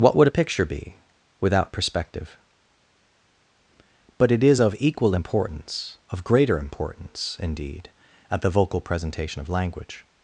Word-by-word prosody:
What 125 - +7
would 150 - +9
a - - +6
picture 170 +2 +1
be - - -10 0.5
without - - +2
perspective? - - -4 1.8
But 125 -1 +5
it 120 +2 +4
is 140 -3 +7
of 105 -3 +4
equal 125 -9 +2
importance, 90 -2 -4
of 90 - -8
greater 125 - +4
importance, 70 0 -7
indeed, 75 -4 -8 0.4
at - - -2
the 95 - +2
vocal 95 -2 +1
presentation 80 -3 -5
of 70 - -10
language. 90 -1 -5
95 Hz, 135 wpm, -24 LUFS, 85-125 Hz, 1.8 s, would